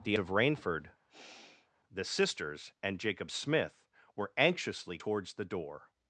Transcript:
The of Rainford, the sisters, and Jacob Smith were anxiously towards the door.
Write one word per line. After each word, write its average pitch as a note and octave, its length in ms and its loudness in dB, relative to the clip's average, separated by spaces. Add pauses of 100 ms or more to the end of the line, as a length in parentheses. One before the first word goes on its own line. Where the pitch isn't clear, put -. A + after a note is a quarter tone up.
The G#2 140 4
of F2+ 120 2
Rainford, G2 580 4 (1040)
the F#2+ 140 -6
sisters, D2+ 680 -2 (100)
and G2 160 0
Jacob F#2+ 320 -2
Smith C#3+ 560 -2 (280)
were G2+ 220 -4
anxiously B2+ 640 0
towards G#2+ 360 -2
the G#2+ 100 -6
door. D#2+ 460 -8 (200)